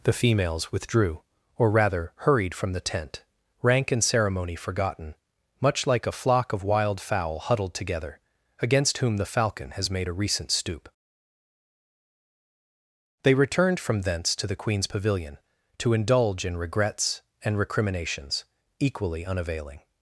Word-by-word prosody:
The 115 - +4
females 95 -10 +1
withdrew, 100 -9 0 0.4
or 115 - +5
rather 100 -6 +2
hurried 105 - +3
from 95 - -4
the 90 - -5
tent, - - -5 0.4
rank 130 +3 +4
and 120 -6 +3
ceremony 95 -7 +2
forgotten, 85 -3 -5 0.5
much - - +2
like - - +2
a - - -3
flock 125 -3 +2
of 100 -3 -3
wild 105 -1 +1
fowl 85 -4 -3
huddled 95 0 -1
together, 90 -5 -6 0.4
against 135 +3 +4
whom 115 -5 0
the 100 - -2
falcon 70 - -2
has 95 +3 -2
made 90 -1 -3
a - - -3
recent 100 +3 -1
stoop. - - -1 2.4
They 135 - +8
returned 180 +7 +3
from 110 -10 -1
thence 85 -3 +1
to - - -3
the 100 -1 -4
Queen's 100 -3 -1
pavilion 95 -8 -2 0.4
to 120 - +2
indulge 110 -4 +2
in 90 -1 -4
regrets 105 +5 -1 0.2
and 105 -1 0
recriminations, 90 - -2 0.3
equally 95 - -2
unavailing. 80 -6 -6
100 Hz, 140 wpm, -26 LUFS, 90-115 Hz, 2.4 s, They